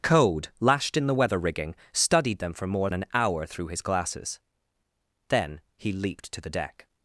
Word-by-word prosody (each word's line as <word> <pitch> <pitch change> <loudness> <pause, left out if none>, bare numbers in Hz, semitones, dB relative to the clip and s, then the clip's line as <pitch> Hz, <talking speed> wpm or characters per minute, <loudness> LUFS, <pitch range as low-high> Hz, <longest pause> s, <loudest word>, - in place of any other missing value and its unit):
Code, 125 - +5
lashed 135 +5 +4
in 145 -2 +2
the 135 - +2
weather 125 -7 +3
rigging, 85 -2 -3 0.2
studied 125 - +4
them 90 -1 -5
for 95 +3 -7
more 95 0 0
an 95 +1 -3
hour 90 -10 +1
through 85 +1 -8
his 85 +3 -5
glasses. 95 -3 -3 0.9
Then 75 0 0 0.2
he 105 - -4
leaped 95 -1 -6
to - - -8
the - - -10
deck. - - -6
95 Hz, 180 wpm, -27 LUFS, 85-120 Hz, 0.9 s, Code